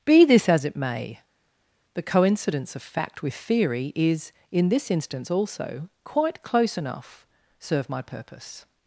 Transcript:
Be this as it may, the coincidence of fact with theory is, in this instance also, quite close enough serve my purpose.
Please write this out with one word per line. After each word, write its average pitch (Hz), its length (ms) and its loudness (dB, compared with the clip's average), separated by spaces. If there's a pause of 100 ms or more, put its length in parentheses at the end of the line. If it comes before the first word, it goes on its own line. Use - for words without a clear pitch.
Be 320 200 10
this 254 240 6
as 156 160 4
it 147 100 -6
may, 117 440 -8 (760)
the 175 80 -6
coincidence 185 720 0
of - 80 -12
fact - 400 -8
with 139 120 -4
theory 143 600 -2
is, 160 380 0 (180)
in 180 180 2
this 254 220 -2
instance 143 400 -4
also, 180 580 -6 (160)
quite 311 380 -2
close 233 360 0
enough - 480 -10 (340)
serve 139 300 -4
my 127 120 -6
purpose. - 680 -16 (180)